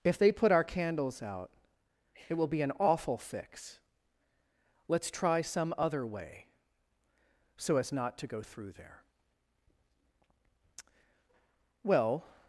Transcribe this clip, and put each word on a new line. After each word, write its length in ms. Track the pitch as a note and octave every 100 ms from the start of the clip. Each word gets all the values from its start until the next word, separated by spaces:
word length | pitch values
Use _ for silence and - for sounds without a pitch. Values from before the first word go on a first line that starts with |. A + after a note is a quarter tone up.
If 140 | F3+ E3+
they 140 | G3+
put 200 | G3+ A3
our 120 | E3+
candles 580 | E3 F#3 E3+ D#3+ C3+ -
out 300 | G#2+ F#2+ F2+ _ _ _ _ _ _ - -
it 60 |
will 140 | E3 D#3
be 140 | D#3
an 100 | C#3 -
awful 380 | G3 D#3+ - A#2+
fix. 600 | - G2+ - - - - _ _ _ _ _ _ _ _ _ _ -
Let's 220 | E3+ -
try 320 | - F3+ E3
some 320 | D#3+ F3 E3 -
other 280 | D#3+ D3 A#2
way, 420 | G#2 D#2+ - - _ _ _ _ _ _ _ _ _ _ -
so 220 | - C#3+
as 140 | A#2+
not 260 | C#3 B2 -
to 80 | C#3
go 140 | A2+
through 320 | G2+ - G2
there." 300 | - - - _ _ _ _ _ _ _ _ _ _ _ _ _ _ _ _ _ - - _ _ _ _ _ _ _ _ _
"Well. 420 | G3 D#3+ A2 D3 - -